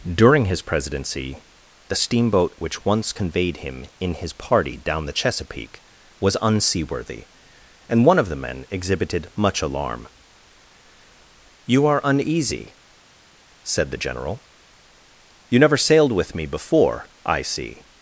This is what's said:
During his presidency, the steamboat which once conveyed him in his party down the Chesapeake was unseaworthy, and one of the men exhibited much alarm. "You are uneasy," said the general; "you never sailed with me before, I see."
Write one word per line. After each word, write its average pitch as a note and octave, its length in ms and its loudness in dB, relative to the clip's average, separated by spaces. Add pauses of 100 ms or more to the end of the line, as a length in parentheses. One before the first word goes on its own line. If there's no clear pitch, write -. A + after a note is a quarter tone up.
During A2+ 420 4
his F#2 180 -2
presidency, C#2 800 -6 (440)
the - 80 -4
steamboat G#2 600 2
which - 260 -8
once G#2 300 0
conveyed F2+ 460 -2
him C2 280 -10 (140)
in F2+ 140 -2
his E2+ 180 -8
party F2+ 460 -2
down D#2 280 -4
the D2 60 -8
Chesapeake - 720 -6 (380)
was G2 200 2
unseaworthy, D#2+ 840 -2 (640)
and C#3 160 6
one F3+ 120 6
of A2 120 0
the D2 60 -4
men C2 360 -10
exhibited F2+ 640 -2
much G2+ 260 0
alarm. C2+ 460 -4 (1600)
"You C3+ 200 4
are D3 180 4
uneasy," C#3 720 -2 (880)
said C#2+ 280 -2
the C2 80 -8
general; C2 420 -6 (1080)
"you A#2+ 80 4
never D3 180 6
sailed D3+ 360 4
with F2 220 0
me D#2+ 120 -4
before, C#2 600 0 (180)
I D#2 160 -2
see." A#1+ 400 -8 (200)